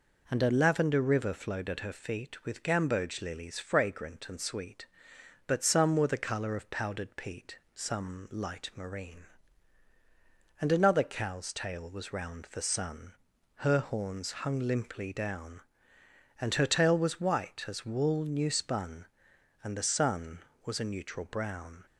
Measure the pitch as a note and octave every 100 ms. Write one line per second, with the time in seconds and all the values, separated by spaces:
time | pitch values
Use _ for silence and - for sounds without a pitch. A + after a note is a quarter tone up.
0 | _ _ - A#2+ B2 B2 D#3+ E3 D#3+ C#3+
1 | C3 C#3 A2+ F2+ - F#2+ F#2 F2 G#2 -
2 | - A2 B2+ - - A2 - E3+ D#3 A2
3 | F2+ - F2+ E2 E2+ - - D#3+ G#2 -
4 | E2 E2 - F2+ - A2 F#2 - - _
5 | - - - - - C3 - E3 D#3+ D#3
6 | D3 C3 - G#2+ A2 G#2+ - - G#2+ G#2
7 | F#2+ - - F2+ - - _ - - G#2+
8 | F#2+ F#2 F#2+ G#2 F#2+ F2+ - - F#2 G2
9 | F2 E2+ E2+ - _ _ _ - - _
10 | _ _ - _ _ - D3+ E3 G3 E3+
11 | - - G#2+ F#2 - - G2+ F2 E2 F#2+
12 | - F#2+ F2 E2+ - - - - F2+ D#2
13 | F2 - _ _ _ - C#3+ C#3+ - A2
14 | G2 F#2+ F#2 - C#3+ C3+ B2 B2 A2 -
15 | G2 F#2+ G#2 F#2 E2 F2 - _ _ -
16 | - - _ - A#2 - C#3 - E3 E3+
17 | E3 - F3+ D3 F#2+ - - G2+ A2+ A#2
18 | D3+ D#3 D3+ C#3+ D3+ - - A#2+ E2+ E2
19 | F2 _ _ _ _ _ G#2+ G2+ - -
20 | D3 F2+ E2 F2 - _ - A2 G#2+ G2
21 | - - F2 G#2+ G#2+ F2+ E2+ F2 -